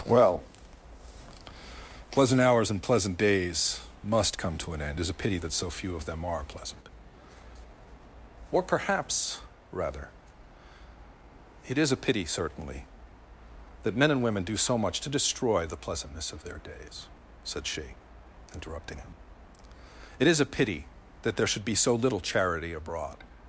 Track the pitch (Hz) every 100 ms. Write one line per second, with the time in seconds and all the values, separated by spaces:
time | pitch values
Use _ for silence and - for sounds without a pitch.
0 | 98 120 104 87 - - - - - -
1 | - - - - - - - - - -
2 | - 135 131 131 127 120 107 101 - 120
3 | 95 87 104 98 87 82 - - - -
4 | 101 110 95 - 92 78 - 78 73 76
5 | 85 - 113 92 82 - 92 - 95 85
6 | 78 82 87 80 71 - - - - -
7 | - - - - - - - - - -
8 | - - - - - 170 180 165 - 196
9 | - - - - - - - 92 78 71
10 | - - - - - - - - - -
11 | - - - - - - - 131 151 131
12 | - 113 85 - 82 - 73 64 - -
13 | - - - - - - - - 110 101
14 | 151 139 117 101 90 104 - 120 98 -
15 | 147 139 - - 123 98 82 85 - 90
16 | 76 78 - 85 - 82 78 76 - -
17 | - - - - - - - - 71 -
18 | - - - - - - - 73 - 71
19 | - - - - - - - - - -
20 | - - 143 156 131 - 113 78 - -
21 | - - 117 107 110 113 107 104 135 120
22 | 127 101 - 110 92 82 82 80 78 82
23 | 69 71 - -